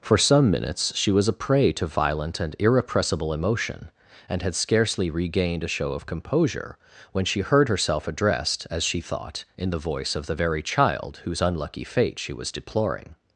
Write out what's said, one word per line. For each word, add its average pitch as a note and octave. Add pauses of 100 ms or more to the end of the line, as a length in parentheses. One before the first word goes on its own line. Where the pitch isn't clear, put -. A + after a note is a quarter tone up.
For -
some C#3
minutes C2
she -
was G2
a A2
prey C3+
to -
violent D2+
and D#2
irrepressible F#2+
emotion, E2 (360)
and F#2
had F2+
scarcely G#2+
regained E2+
a D#2+
show C#2+
of -
composure, C3 (340)
when F#2+
she G2
heard C#3+
herself E2+
addressed, D#2+
as E2
she -
thought, - (120)
in F#2
the D#2+
voice C#2
of D2+
the E2
very D#2+
child D#2
whose E2+
unlucky F2
fate -
she -
was A#1+
deploring. F2 (180)